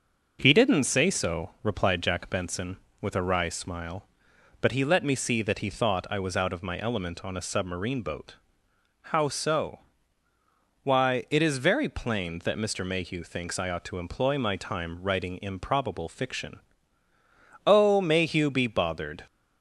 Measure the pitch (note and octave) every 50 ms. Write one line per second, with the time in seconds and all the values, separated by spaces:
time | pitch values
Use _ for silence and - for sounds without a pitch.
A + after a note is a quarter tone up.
0 | _ _ _ _ _ _ _ - - C3+ D3 A3 C4 C4 A#3+ D#3 B2 - - B2+
1 | D3 G3 - - - F2+ E2 E2+ E2 - - _ - G#2+ G2+ - - G2 F#2 F2+
2 | F2 G2 F2 E2+ - - - F#2+ F2+ E2+ - - F2+ F2+ F#2+ - _ _ _ _
3 | - G2+ - G2 F2+ F#2 F#2 F2+ E2+ E2+ - - - F#2+ F2 E2+ E2+ E2+ F2 G2
4 | - _ _ _ _ _ _ _ _ _ _ _ - A2+ A2+ C3+ C3+ C#3 F3 F3+
5 | - C#3+ C3+ - - - B2 A2+ G#2 G#2+ G2 - - G2+ - - B2 A2 F#2+ F2+
6 | - - G#2 G2+ F#2 F#2+ F2 G2+ F#2 F#2 F#2 F2 G2 F2+ F2 F2 G2 A2+ B2 G#2
7 | F2+ F2 F2 - - F#2+ F#2 F2+ - - - G#2+ F#2+ F#2 F2+ F2 G2 A#2 C#3 C3
8 | F#2+ D#2+ D2 - - - - _ _ _ _ _ _ _ _ _ _ _ _ _
9 | _ - - D#3+ D3+ C#3 - - - D3+ D#3+ D3 G2+ - - - _ _ _ _
10 | _ _ _ _ _ _ _ _ _ _ _ _ _ _ _ _ _ C3+ C3 C3
11 | C3 C3 B2+ B2 - _ D3 D3+ E3 D#3+ C#3 C3 B2 E3+ A3 D4+ D4 D3+ _ -
12 | - B2 A2 G2+ F2+ E2+ E2 F2 - A2 E2+ F2 A2 G#2 - - F#2 F#2 F#2+ F#2
13 | F2 - F#2 F2 E2 - - G2 F2 E2+ - - F#2 F2+ F2 E2+ _ - - F2+
14 | F2 F2 - - B2+ C3+ C#3+ C#3+ B2 G#2 G2 F#2 - - A2 F2+ E2+ E2 E2 E2+
15 | F2+ G2 F#2+ F#2+ F2+ F2+ F2+ - G2+ G2+ F#2+ F#2 - - C#3 C#3 C3 G#2+ E2+ -
16 | E2 E2 - - C3 - - - - - - - _ _ _ _ _ _ _ _
17 | _ _ _ _ _ _ _ _ _ _ - - _ - G3+ G#3+ G#3 G#3 G3+ G3+
18 | F#3+ D#3+ D#3 E3+ E3 - - D#3 D3+ D3 B2+ C3 B2+ A#2 - G2 F2+ E2 D#2+ D2+
19 | D#2+ D2 D2+ - - _ _ _ _ _ _ _